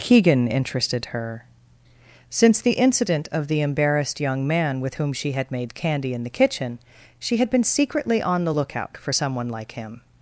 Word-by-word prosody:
Keegan 170 - +6
interested 125 -1 -1
her. 115 0 -8 0.8
Since 230 -1 +5
the 245 - +3
incident 240 - +2
of 155 -1 -3
the 155 0 0
embarrassed 145 -1 0
young 135 -1 -2
man 155 -4 0
with 135 0 -5
whom 145 -3 -2
she 140 +2 -4
had 135 0 -4
made 125 -2 -6
candy 145 -6 -2
in 120 - -6
the 120 - -7
kitchen, 130 - 0 0.4
she 235 - -1
had 250 -1 +1
been 255 -2 +4
secretly 280 -2 +1
on 180 -3 0
the 165 - 0
lookout 145 -3 -4
for 140 - -7
someone 130 -3 -1
like 110 0 -9
him. 115 +1 -12
145 Hz, 180 wpm, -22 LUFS, 125-175 Hz, 0.8 s, Keegan